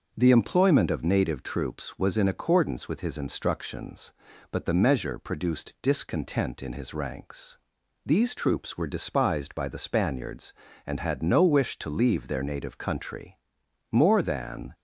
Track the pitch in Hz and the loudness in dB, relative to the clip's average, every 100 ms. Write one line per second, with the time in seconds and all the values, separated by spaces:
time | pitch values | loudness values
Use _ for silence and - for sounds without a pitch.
0 | _ - 127 120 - 180 190 139 85 76 | _ 4 8 8 6 4 6 6 4 2
1 | 73 98 85 71 - - 69 - - - | 2 4 4 0 -4 -2 -2 -4 -16 -2
2 | 95 101 98 92 - 180 139 64 - 78 | 0 2 2 0 2 2 2 -4 -6 -4
3 | 85 71 71 - 90 82 - 60 53 - | -4 -4 -6 -2 -2 -2 -6 -10 -10 -12
4 | - _ - - - 95 - 87 120 131 | -18 _ -20 -20 -6 -4 2 4 4 4
5 | 80 60 - 82 87 80 - _ 131 143 | 0 -6 -8 -4 -2 -2 -8 _ -2 -2
6 | - 82 67 - 76 62 65 64 67 76 | -2 -4 -2 -2 -2 -4 -8 -8 -8 -6
7 | 67 65 - - - - _ _ _ _ | -6 -8 -14 -18 -18 -20 _ _ _ _
8 | - 175 233 - - 80 - - 80 78 | 0 2 2 0 0 0 -4 -6 -4 -4
9 | - 139 120 78 71 - 69 76 - 113 | -2 0 2 0 -4 -6 -6 -6 -2 0
10 | 90 65 57 58 - _ - - - 71 | 0 -2 -6 -10 -16 _ -20 -14 -8 -4
11 | 85 69 80 123 180 147 127 - - 78 | -2 -2 2 4 4 2 0 -6 -6 0
12 | 123 82 60 67 69 71 67 - - 76 | 2 0 -2 -4 -2 -4 -6 -6 -4 -4
13 | - 52 65 _ _ _ _ _ _ 113 | -6 -12 -14 _ _ _ _ _ _ 2
14 | 165 220 87 69 58 57 58 - | 4 4 2 -2 -4 -8 -10 -12